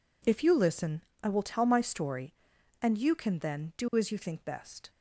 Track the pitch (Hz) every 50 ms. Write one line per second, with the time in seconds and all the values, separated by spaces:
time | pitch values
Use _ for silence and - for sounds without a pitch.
0 | _ _ _ _ - 233 214 - - 330 359 277 190 170 - - 180 160 156 165
1 | _ _ _ _ - 214 196 208 196 - - 226 240 240 247 240 240 - - -
2 | 160 139 131 127 131 123 _ _ _ _ _ _ _ _ _ _ - 233 220 208
3 | 247 302 330 - - 220 180 160 - 156 147 147 151 160 - - 240 240 - 226
4 | 208 - 214 196 - 180 160 151 _ 147 143 - - - - - - - _ _